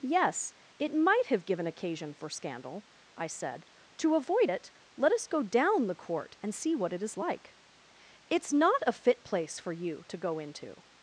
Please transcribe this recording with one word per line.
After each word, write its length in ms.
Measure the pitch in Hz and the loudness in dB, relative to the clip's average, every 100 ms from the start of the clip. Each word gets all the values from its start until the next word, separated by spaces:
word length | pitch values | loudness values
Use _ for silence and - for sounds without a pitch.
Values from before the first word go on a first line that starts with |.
"Yes; 500 | 254 349 240 - - - - - | 2 2 2 0 -8 -12 -20 -6
it 160 | 302 | -2
might 320 | 311 330 453 - | 4 4 4 4
have 180 | 214 | 0
given 220 | 170 175 165 | 0 -2 -2
occasion 460 | - 180 160 151 | -4 -6 -4 -8
for 140 | 147 156 | -10 -10
scandal," 560 | - 160 123 127 175 - - - | -8 -8 -8 -10 -12 -14 -20 -20
I 120 | - 160 | -8 -8
said. 400 | - 151 127 - - - - | -6 -6 -8 -14 -20 -20 -2
"To 180 | 311 | 2
avoid 340 | 311 262 415 330 | 2 2 2 4
it, 240 | 185 - - - - | 2 -6 -20 -20 2
let 160 | 285 | 2
us 140 | 453 - | 2 0
go 160 | 311 | -2
down 460 | 208 233 320 415 214 | 2 2 4 2 0
the 60 | |
court 420 | 175 - 160 - - | -4 -4 -6 -6 -8
and 140 | 208 | -8
see 200 | - 320 | -4 -2
what 180 | 311 175 | 0 0
it 100 | 175 | -2
is 140 | 214 - | -6 -4
like." 400 | 330 165 - - - - - - - - _ | -4 -4 -10 -20 -20 -20 -20 -20 -20 -20 _
"It's 220 | 320 - | -2 2
not 280 | 285 330 523 254 | 4 4 4 0
a 60 | |
fit 320 | - - - | 2 2 2
place 340 | - 185 156 - | -2 -4 -4 -8
for 140 | 190 | -8
you 320 | 165 175 151 170 | -4 -6 -6 -10
to 100 | 175 | -6
go 220 | 175 160 | -4 -4
into." 440 | 147 147 110 - - - | -8 -12 -14 -16 -20 -20